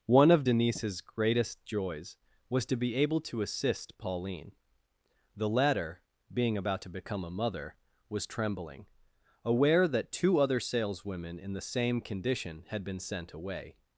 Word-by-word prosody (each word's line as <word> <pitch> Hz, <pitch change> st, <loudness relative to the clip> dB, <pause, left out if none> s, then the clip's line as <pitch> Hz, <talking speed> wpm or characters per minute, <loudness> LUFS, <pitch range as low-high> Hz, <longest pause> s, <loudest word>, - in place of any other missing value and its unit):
One 135 Hz, +7 st, +10 dB
of 160 Hz, -5 st, +7 dB
Denise's 115 Hz, -6 st, +2 dB
greatest 115 Hz, +1 st, 0 dB
joys 90 Hz, -7 st, -5 dB, 0.3 s
was 130 Hz, -1 st, +1 dB
to 130 Hz, -, 0 dB
be 120 Hz, -1 st, -1 dB
able 150 Hz, +4 st, +3 dB
to 120 Hz, -7 st, -5 dB
assist 100 Hz, -, -2 dB
Pauline. 90 Hz, -2 st, -6 dB, 0.8 s
The 105 Hz, 0 st, -1 dB
latter, 110 Hz, -, +2 dB, 0.3 s
being 120 Hz, -3 st, +1 dB
about 95 Hz, -1 st, -2 dB
to -, -, -12 dB
become 95 Hz, +1 st, -6 dB
a 85 Hz, -, -9 dB
mother, 105 Hz, +1 st, -4 dB, 0.3 s
was 105 Hz, -4 st, -3 dB
trembling, 100 Hz, -7 st, -5 dB, 0.6 s
aware 145 Hz, +10 st, +6 dB
that 120 Hz, -8 st, -2 dB
two 180 Hz, -2 st, +4 dB
other 135 Hz, -3 st, +4 dB
saleswomen 100 Hz, -7 st, -3 dB
in 95 Hz, +2 st, -8 dB
the 95 Hz, -, -6 dB
same 120 Hz, -1 st, 0 dB
condition 95 Hz, -7 st, -4 dB
had 105 Hz, -3 st, -5 dB
been 95 Hz, -1 st, -6 dB
sent 90 Hz, -2 st, -7 dB
away. 90 Hz, +5 st, -8 dB
105 Hz, 150 wpm, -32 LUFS, 95-125 Hz, 0.8 s, One